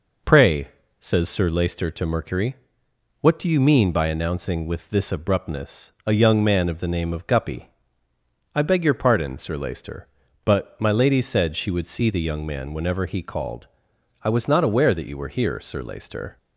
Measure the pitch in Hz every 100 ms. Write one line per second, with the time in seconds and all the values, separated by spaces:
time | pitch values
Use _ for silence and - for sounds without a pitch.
0 | _ _ - 151 110 73 71 _ _ _
1 | - 90 85 - 90 82 87 - 85 -
2 | 82 80 - 92 113 - _ _ _ _
3 | _ _ 151 165 175 156 135 143 95 82
4 | 80 80 82 90 - 85 80 85 - 101
5 | - 80 82 92 - 71 - - - _
6 | - 107 113 107 107 98 87 82 87 87
7 | 85 82 - 120 - 62 - _ _ _
8 | _ _ _ _ _ 151 151 185 165 135
9 | 127 107 73 67 - 76 67 64 - -
10 | - _ _ _ - 98 - - 110 107
11 | 135 135 120 104 85 80 - 87 82 -
12 | 117 98 80 76 78 69 67 78 85 92
13 | 90 98 - 80 64 60 - _ _ _
14 | _ _ 113 117 127 156 143 110 143 85
15 | 65 69 69 127 107 55 - 73 58 50
16 | - 53 50 - _